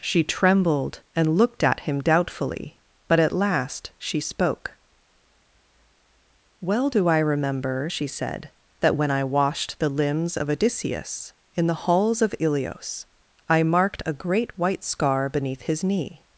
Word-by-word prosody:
She 170 -3 +2
trembled 180 -4 +2
and 165 0 +3
looked 235 +2 +3
at - - +3
him 140 -3 -2
doubtfully, 165 +4 0 0.3
but 165 0 +5
at 160 -1 +4
last 180 -9 -1
she - - -2
spoke: - - -3 1.8
"Well 215 +10 0
do 210 -9 +2
I 160 -2 +5
remember," 140 -2 -1
she 150 -4 -3
said, 135 - -7 0.3
"that - - +4
when 150 -1 0
I 135 0 +1
washed 140 +4 0
the 155 - +2
limbs 150 +4 -1
of 145 - -3
Odysseus, 215 +11 -2 0.2
in 170 -1 +2
the 165 -1 -1
halls 215 +6 +3
of 220 - +3
Ilios, 145 -4 -3 0.4
I 160 0 +5
marked 180 +5 +2
a 160 - 0
great 185 - -2
white 180 +2 -1
scar 135 -2 +1
beneath 135 -2 -4
his 160 +1 -2
knee. 175 -4 -2
160 Hz, 145 wpm, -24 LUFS, 145-185 Hz, 1.8 s, but